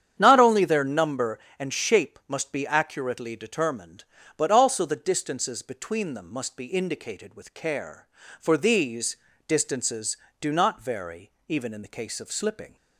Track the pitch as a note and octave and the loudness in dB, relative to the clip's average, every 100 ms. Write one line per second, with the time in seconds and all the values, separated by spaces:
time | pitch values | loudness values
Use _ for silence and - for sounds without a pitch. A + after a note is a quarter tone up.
0 | _ - G#3 C4 A#3+ G#3+ E3+ D3+ C3+ D3+ | _ 4 8 10 8 6 4 2 2 0
1 | D#3 C3+ A#2 G#2+ - _ C#3 - - G#3+ | 0 0 -4 -4 -14 _ -8 -6 2 2
2 | C#3 _ _ C3+ - C#3 C#3 D3+ D#3 - | 2 _ _ -8 -6 -6 0 0 0 -4
3 | B2+ A#2 A#2 A2+ A2 - D#3+ B2 F2 F2 | -6 -6 -8 -12 -12 -2 -2 -2 -14 -20
4 | _ _ - - D#3 G#3+ C4 - D#3+ D3 | _ _ -20 -4 4 6 6 2 -2 -2
5 | - F3+ - C3 - A#2 - B2+ - A3 | 0 -2 -4 -8 -8 -8 -12 -14 -6 -4
6 | F#3+ A2+ F2 A#2+ B2 - B2+ F#3 F#3 D3+ | -4 -8 -10 -10 -10 -10 -6 -4 -4 -6
7 | B2 F#2+ G#2 - - - D#3+ C#3 E2 D2 | -8 -12 -16 -20 -20 -8 -6 -4 -8 -16
8 | _ _ - - - D#3 G3 A3 C3+ A#2 | _ _ -20 -6 0 2 4 2 0 -4
9 | A2+ - _ _ - D#3 - C3 - A2+ | -8 -8 _ _ -2 -2 0 -4 -6 -6
10 | G#2+ - _ _ D3+ D#3 G#3 - B2+ A2 | -8 -10 _ _ -4 0 0 -2 -8 -6
11 | F2 E2+ G2+ _ - D3+ A#2 G#2+ G2+ - | -8 -12 -20 _ -6 -4 -4 -10 -12 -12
12 | A2 - A2 - G#3 G#3+ - _ _ | -10 -10 -8 -6 -6 -6 -20 _ _